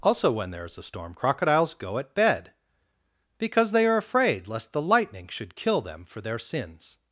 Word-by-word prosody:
Also 205 +4 +4
when 110 -6 -5
there 85 0 -10
is 85 - -11
a - - -14
storm 85 0 -11
crocodiles 150 - +2
go 165 - -7
at 135 0 -8
bed 220 +2 +2 0.8
because 225 0 +2
they 225 0 +5
are 225 0 +4
afraid 215 - +1
lest 110 0 -8
the 150 - -2
lightning 175 - +2
should - - -10
kill - - 0
them 85 +3 -13
for 110 +4 -14
their 110 +2 -5
sins." 80 -7 -8
135 Hz, 195 wpm, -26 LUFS, -, 0.8 s, they